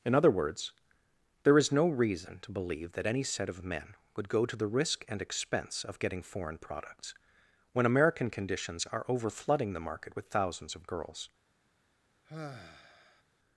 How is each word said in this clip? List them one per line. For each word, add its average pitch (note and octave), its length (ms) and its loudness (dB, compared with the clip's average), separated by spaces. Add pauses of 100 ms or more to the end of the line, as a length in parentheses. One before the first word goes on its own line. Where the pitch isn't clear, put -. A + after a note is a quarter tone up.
In B2 120 2
other D#3 160 8
words, E2+ 400 -2 (720)
there D3 160 10
is C#3 120 4
no D3 160 6
reason F#2+ 520 0
to - 120 -14
believe F2 420 -4
that F#2 120 -4
any A#2 160 0
set G2+ 280 -2
of F2+ 140 -10
men E2+ 320 -6 (200)
would G2+ 140 -6
go A#2 160 4
to A#2+ 100 -8
the G#2+ 120 -2
risk B2+ 400 -2
and G2+ 140 -6
expense - 640 -4
of G2+ 140 -10
getting F#2 240 -2
foreign E2 340 -8
products, - 560 -12 (600)
when B2 120 4
American C3 440 4
conditions F#2 580 -4
are - 180 -4
overflooding B2 680 0
the E2+ 60 -6
market D#2+ 380 -8
with - 140 -10
thousands F2+ 460 -2
of F2 120 -16
girls. - 420 -8 (2250)